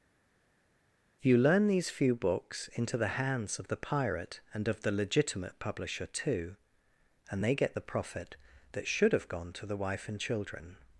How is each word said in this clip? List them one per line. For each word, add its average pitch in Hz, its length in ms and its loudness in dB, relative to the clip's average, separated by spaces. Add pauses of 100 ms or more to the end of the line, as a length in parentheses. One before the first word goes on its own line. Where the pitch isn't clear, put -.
(1200)
You 127 140 8
learn 175 320 6
these 185 220 2
few 127 260 4
books - 580 -2
into 120 220 -2
the 110 120 0
hands 123 520 -2
of 101 80 -10
the 107 80 -2
pirate 104 640 -2 (140)
and 107 140 -2
of 107 140 -2
the 107 100 2
legitimate 101 680 0
publisher, 95 460 -6
too, 98 500 -4 (760)
and 98 140 -2
they 123 140 2
get - 180 0
the - 80 -6
profit - 560 -8 (360)
that - 140 -8
should - 280 4
have - 140 0
gone 87 260 -8
to - 120 -12
the 101 120 -4
wife 98 320 -4
and 104 100 -6
children. 95 560 -6 (240)